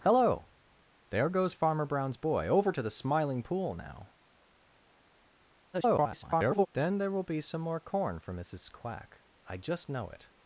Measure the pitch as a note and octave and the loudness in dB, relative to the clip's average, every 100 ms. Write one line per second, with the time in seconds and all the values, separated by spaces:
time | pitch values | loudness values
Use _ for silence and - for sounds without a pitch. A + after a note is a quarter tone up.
0 | F#3+ B3 A#3 F#2 - _ _ _ _ _ | 6 6 6 2 -4 _ _ _ _ _
1 | _ G2+ D3+ F#3 F#3 - D#3+ D#3 D3 C#3+ | _ 0 2 2 0 2 0 2 0 -2
2 | C3+ B2+ D#3+ A#2+ D#2+ F3 G3+ D#3+ A2 - | -2 -2 0 0 4 4 4 0 -4 -4
3 | C3+ D#3 D3 B2+ - F#3 F3 E2 D#2 - | 0 2 2 -2 -2 -2 -2 -6 -10 -16
4 | G2 _ _ _ _ _ _ _ _ _ | -20 _ _ _ _ _ _ _ _ _
5 | _ _ _ _ _ _ _ F3+ A#3 E3 | _ _ _ _ _ _ _ 0 2 4
6 | D3 - - E3 G#3+ G#3+ G3 - E3 G3+ | 2 -2 -2 2 4 4 2 2 0 0
7 | G3 G3 F#3 D#3 - E3 E3 E3 - G3 | 0 -2 -2 -4 -4 -6 -4 -6 -4 -2
8 | D#3+ E2 - F2+ F2 F#2 - - A#2+ A2 | -2 -4 -8 -8 -8 -12 -14 -12 -10 -10
9 | - - _ _ - F#2 A#2+ E3+ - C3+ | -14 -20 _ _ -12 -10 -6 -6 -6 -8
10 | F#2+ - - _ | -8 -12 -20 _